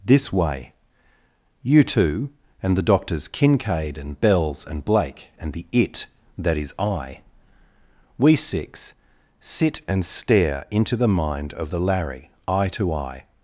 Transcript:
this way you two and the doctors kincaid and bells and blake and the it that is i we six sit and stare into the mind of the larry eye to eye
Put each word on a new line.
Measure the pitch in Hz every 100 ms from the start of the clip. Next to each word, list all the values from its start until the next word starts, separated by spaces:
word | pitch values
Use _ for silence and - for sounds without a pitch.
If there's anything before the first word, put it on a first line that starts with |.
this | 95 143 -
way | 95 82 67 62 _ _ _ _ _ _ _ _ _
you | 123 147
two | 131 120 85 82 139 _ _ _
and | 95 92
the |
doctors | 90 98 - 80 -
kincaid | - 143 143 107 82 78 73
and | 71 71
bells | 110 95 78 71
and | - 76
blake | 101 107 76 - - _
and | 78
the | 80 -
it | 120 107 - - _ _ -
that | 85 78
is | 73 -
i | 104 90 67 - - _ _ _ _ _ _ _ _ -
we | 143
six | 156 - 87 73 - - _ _ _ _ _
sit | - - 160 - -
and | 98
stare | 87 - - 107 82 69 -
into | 104 107 113
the | 120
mind | 95 78 71 73
of | - 78
the | 87
larry | 92 92 76 65 - _ -
eye | 95 98
to | - 92
eye | 78 67 65 _ _